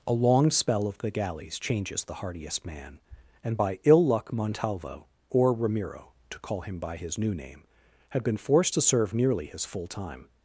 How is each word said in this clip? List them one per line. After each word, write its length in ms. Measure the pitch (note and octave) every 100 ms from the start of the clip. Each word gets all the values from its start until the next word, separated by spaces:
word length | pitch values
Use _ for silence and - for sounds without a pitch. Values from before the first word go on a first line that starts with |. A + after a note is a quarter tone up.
| -
A 60 |
long 360 | A#2+ A#2+ B2+ D3+
spell 380 | - - G#2+ G2+
of 100 | -
the 140 | A2
galleys 480 | G#2+ F#2+ D#2+ D#2 -
changes 460 | - G#2+ F#2+ -
the 100 | -
hardiest 500 | - F#2+ E2+ D2 -
man, 340 | E2+ D2 C#2 D2 _ - - _
and 160 | A#2 A2+
by 220 | G2+ F#2+
ill 220 | D3 D#3+
luck 260 | D#3+ A2 -
Montalvo, 760 | A2+ G#2+ G2+ A2+ F#2+ C#2+ C2+ - _ _
or 240 | C3 B2+
Ramiro, 600 | A#2 A2+ G#2+ F2 C#2+ - _ _
to 100 | -
call 220 | - G2
him 180 | G2+ F2+
by 160 | E2
his 240 | E2+ E2+ F#2
new 160 | A2
name, 300 | F2 C2 C2 _ _ _ _ _
had 140 | C#3
been 140 | A#2 G#2+
forced 380 | - D3 F#3
to 80 | -
serve 320 | - B2 G#2
nearly 320 | A2+ C3 G2+ D2+
his 180 | -
full 240 | - F#2+ F2
time. 400 | - F#2 C2 - _